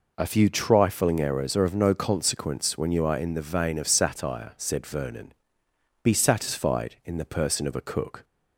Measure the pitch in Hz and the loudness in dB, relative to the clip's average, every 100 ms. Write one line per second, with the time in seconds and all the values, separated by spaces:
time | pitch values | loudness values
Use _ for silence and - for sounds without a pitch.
0 | _ - 90 110 104 - - 110 92 - | _ -6 0 4 4 2 6 6 6 4
1 | 90 82 71 67 67 101 92 101 101 95 | 0 2 0 -2 -2 0 0 2 2 2
2 | - 98 - - - 69 - - 80 85 | 0 0 -2 -4 -6 -4 -4 -2 0 0
3 | 78 69 85 80 73 87 82 78 73 - | 0 0 -2 -4 -4 -2 -2 -2 0 2
4 | 82 - 73 62 55 - - 71 - 76 | 0 -2 -6 -6 -10 -10 -6 -6 -6 -8
5 | 65 58 - _ _ _ _ _ _ _ | -6 -10 -16 _ _ _ _ _ _ _
6 | 117 104 - 110 - - 78 64 58 - | 2 4 2 2 -2 -2 0 0 -4 -12
7 | - 85 78 85 73 - 71 65 - - | -8 -8 -6 -2 -2 0 -4 -6 -6 -6
8 | - - _ _ _ | -6 -12 _ _ _